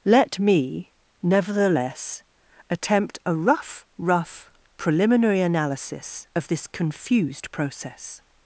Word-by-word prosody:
Let 230 +2 +5
me, 180 -5 +1 0.3
nevertheless, 190 -7 +1 0.5
attempt 200 +4 0
a 175 -2 0
rough 250 - 0
rough 170 -1 -1 0.3
preliminary 205 +4 +3
analysis 155 -6 -3
of 170 -5 -2
this 165 -3 -3
confused 160 - -2
process. 145 -4 -8
175 Hz, 90 wpm, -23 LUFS, 155-205 Hz, 0.5 s, Let